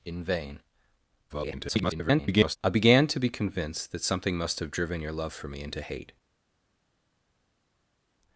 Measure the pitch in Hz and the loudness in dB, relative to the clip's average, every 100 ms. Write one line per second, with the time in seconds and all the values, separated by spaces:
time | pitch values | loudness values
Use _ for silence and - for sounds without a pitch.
0 | 87 87 85 87 71 73 _ _ _ _ | -6 -6 -2 -2 -2 -12 _ _ _ _
1 | _ _ _ 76 73 69 - 107 90 82 | _ _ _ -6 -6 -6 -2 0 0 -2
2 | 80 147 143 95 95 - 104 104 117 123 | 2 2 4 4 4 2 2 6 8 8
3 | 151 135 123 - 101 - 78 80 - 87 | 6 2 -2 0 -2 -2 -4 -6 -8 -6
4 | - 92 101 87 85 - 80 - 82 85 | -2 0 0 0 -2 -4 -4 -4 -2 -4
5 | 76 78 78 - 69 69 73 71 - 71 | -4 -4 -6 -6 -10 -8 -8 -8 -8 -8
6 | - _ _ _ _ _ _ _ _ _ | -10 _ _ _ _ _ _ _ _ _
7 | _ _ _ _ _ _ _ _ _ _ | _ _ _ _ _ _ _ _ _ _
8 | _ _ _ | _ _ _